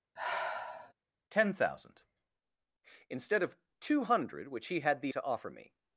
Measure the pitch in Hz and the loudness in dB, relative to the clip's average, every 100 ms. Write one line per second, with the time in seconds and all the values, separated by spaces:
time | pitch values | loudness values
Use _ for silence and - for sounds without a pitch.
0 | _ - - - - - - - - _ | _ -6 -2 -2 -2 -6 -10 -12 -18 _
1 | _ _ _ 208 214 190 87 67 - - | _ _ _ 2 2 4 0 0 -12 -18
2 | _ _ _ _ _ _ _ _ - - | _ _ _ _ _ _ _ _ -20 -20
3 | _ 127 - 208 160 - _ _ - 294 | _ -8 2 2 2 -4 _ _ 2 2
4 | 220 233 120 71 117 123 - 175 143 139 | 4 2 2 -6 -8 -8 -2 2 2 2
5 | 135 131 139 113 101 57 - _ _ | 0 -2 -2 -4 -4 -12 -20 _ _